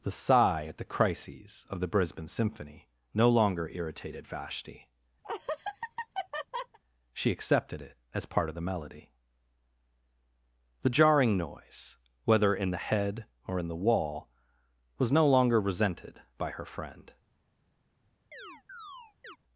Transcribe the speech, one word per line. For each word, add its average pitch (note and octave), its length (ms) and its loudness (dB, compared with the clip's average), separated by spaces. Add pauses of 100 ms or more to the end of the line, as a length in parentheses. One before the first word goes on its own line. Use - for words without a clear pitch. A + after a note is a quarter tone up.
The G2+ 80 -2
sigh G2 540 4
at D#2+ 120 -10
the - 80 -8
crises - 840 -2
of F#2 100 -6
the F2+ 80 0
Brisbane E2+ 400 0
symphony D#2 640 -4 (240)
no A#2 160 4
longer G2 400 2
irritated D#2+ 560 -8
Vashti; - 640 -10 (2250)
she - 180 0
accepted - 480 -2
it C#2 160 -16 (180)
as G#2 120 -2
part E2 240 0
of D#2 60 -8
the E2+ 120 -4
melody. - 460 -8 (1700)
The B2+ 80 2
jarring C#3 480 6
noise, - 580 -8 (300)
whether G#2 280 6
in F#2+ 180 0
the - 200 -2
head G#2 320 0 (240)
or F#2 100 -2
in E2+ 100 -2
the E2 120 -4
wall, F2 500 0 (680)
was A#2+ 120 2
no D#3 160 4
longer B2+ 320 6
resented G2 640 0 (160)
by D#2+ 140 -2
her D#2 160 -10
friend. - 480 -10 (2500)